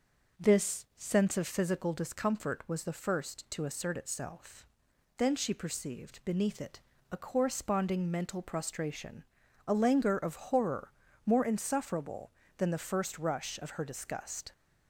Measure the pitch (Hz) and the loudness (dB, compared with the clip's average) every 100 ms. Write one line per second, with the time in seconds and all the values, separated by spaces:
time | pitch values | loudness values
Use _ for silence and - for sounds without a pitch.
0 | _ _ _ _ 180 202 - - - _ | _ _ _ _ 8 8 6 -4 -10 _
1 | - 208 196 - 170 - 180 185 170 160 | 4 6 6 2 0 0 0 0 -2 -2
2 | 165 - - 214 151 127 - 165 - - | -6 -2 -2 0 -2 -4 -4 -4 -4 -4
3 | - 175 - - - - 151 - 175 147 | -2 -2 -2 -14 -10 -6 -4 -4 -4 -4
4 | - - 131 170 - - - _ _ _ | -6 -8 -8 -10 -18 -20 -20 _ _ _
5 | _ - 247 285 - 190 165 - 151 120 | _ 0 2 2 0 -2 -4 -6 -6 -8
6 | - - - 180 208 - - - _ _ | -12 -8 -2 2 0 -2 -12 -12 _ _
7 | _ - - 254 262 - - 196 190 185 | _ -12 -2 2 2 0 0 2 2 0
8 | 175 175 175 185 - 160 - - 156 - | 0 -2 -2 -6 -6 -6 -4 -4 -4 -4
9 | - - - _ _ _ - 214 233 277 | -12 -14 -20 _ _ _ 0 4 6 6
10 | 226 196 165 - - 254 208 127 - _ | 4 2 -2 -6 0 2 2 -2 -6 _
11 | _ _ - 240 240 214 - 277 - 160 | _ _ 4 4 4 0 0 -2 0 -4
12 | 143 - - _ _ - 180 165 - 190 | -4 -10 -12 _ _ -2 0 0 0 -2
13 | 185 - 160 135 - - 151 - 143 131 | -2 -2 -2 -2 -4 -8 -8 -6 -6 -6
14 | - - - - - _ _ _ | -6 -8 -6 -10 -12 _ _ _